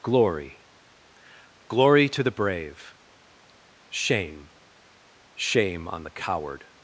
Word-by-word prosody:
Glory, 75 - 0 1.0
glory 145 +2 +6
to 140 0 -1
the 130 - +1
brave! 90 -10 -5 0.9
Shame, 75 -1 -2 0.9
shame 85 -3 0
on 85 -2 -9
the 75 - -15
coward!" - - -6
85 Hz, 90 wpm, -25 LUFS, 75-130 Hz, 1.0 s, glory